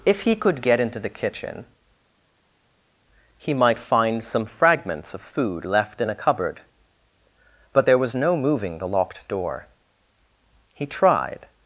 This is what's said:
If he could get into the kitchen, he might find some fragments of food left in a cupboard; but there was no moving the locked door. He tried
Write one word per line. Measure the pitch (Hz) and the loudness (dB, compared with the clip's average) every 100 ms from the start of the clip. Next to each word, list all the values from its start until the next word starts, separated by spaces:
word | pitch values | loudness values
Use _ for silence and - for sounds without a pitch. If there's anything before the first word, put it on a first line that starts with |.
If | - 196 | 2 2
he | 233 | 0
could | 220 208 143 | 0 0 0
get | 123 117 | 2 2
into | 117 110 | 2 -4
the | 101 | -8
kitchen, | - 107 - - - - _ _ _ _ _ _ _ _ _ _ _ _ _ _ _ _ _ | -4 -6 -6 -12 -12 -16 _ _ _ _ _ _ _ _ _ _ _ _ _ _ _ _ _
he | - | -4
might | 135 123 113 | 2 4 2
find | - 120 113 113 | 2 2 2 -2
some | 110 117 | -2 -4
fragments | 110 - 165 165 95 78 - | -4 2 2 2 -2 -8 -10
of | - | -16
food | - - 117 85 | -8 -4 -2 -4
left | 90 104 101 - | 0 0 0 -4
in | 110 | -4
a | |
cupboard; | 104 - 139 85 - _ _ _ _ _ _ _ _ _ _ _ | 0 -2 0 -4 -6 _ _ _ _ _ _ _ _ _ _ _
but | 135 | 0
there | 131 127 | 4 2
was | 127 127 | 2 -2
no | 156 | -2
moving | 170 135 143 98 82 | 0 0 -2 -4 -6
the | 92 | -2
locked | 98 90 - - | 0 -2 -6 -8
door. | 101 87 65 - _ _ _ _ _ _ _ _ _ _ | -6 -4 -8 -14 _ _ _ _ _ _ _ _ _ _
He | _ 143 | _ -10
tried | - 190 107 64 - - _ | 2 4 4 -2 -10 -18 _